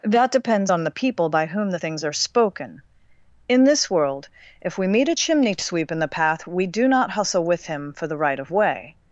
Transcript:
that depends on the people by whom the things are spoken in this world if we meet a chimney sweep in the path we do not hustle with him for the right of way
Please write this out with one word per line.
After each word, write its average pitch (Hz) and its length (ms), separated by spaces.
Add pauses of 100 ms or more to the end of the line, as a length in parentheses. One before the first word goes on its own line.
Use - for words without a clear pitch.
that 240 280
depends 214 400
on 170 160
the 156 80
people 226 360
by 156 180
whom 196 240
the 170 80
things 160 260
are 147 80
spoken 170 720 (640)
in 254 160
this 285 260
world 143 380 (320)
if - 180
we 190 100
meet 240 200
a 339 80
chimney 285 460
sweep 165 320
in 165 80
the 156 80
path 160 400
we 180 180
do 208 220
not 254 240
hustle 185 340
with 170 220
him 143 260
for 160 140
the 151 100
right 143 220
of 135 100
way 156 460 (160)